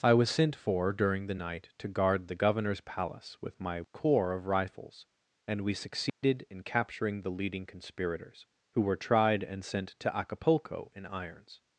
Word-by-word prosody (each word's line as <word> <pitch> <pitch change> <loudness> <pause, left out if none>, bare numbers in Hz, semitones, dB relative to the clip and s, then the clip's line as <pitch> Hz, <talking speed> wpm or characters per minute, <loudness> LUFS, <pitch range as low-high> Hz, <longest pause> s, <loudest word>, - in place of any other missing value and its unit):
I 120 -1 +9
was 120 0 +6
sent 160 -2 +4
for 95 -5 +1
during 100 -1 +1
the 100 - -2
night 85 -2 -7
to 105 - -6
guard 95 -1 +2
the 90 - -6
governor's 105 -1 +3
palace - - -7
with - - -9
my 85 -2 -4
corps 145 -12 +3
of 95 0 -4
rifles, 95 -1 -2 0.4
and 105 -1 -2
we 100 0 0
succeeded 135 +7 -1
in 95 -2 -13
capturing 110 -3 -1
the 95 -1 -4
leading 95 0 -4
conspirators, 90 -3 -7 0.3
who 115 - +3
were 100 -2 +2
tried 110 -3 +4
and 95 0 -8
sent 95 -2 -4
to - - -1
Acapulco 160 -1 +1
in 100 -1 -12
irons. 90 -3 -10
100 Hz, 175 wpm, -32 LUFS, 95-110 Hz, 0.4 s, I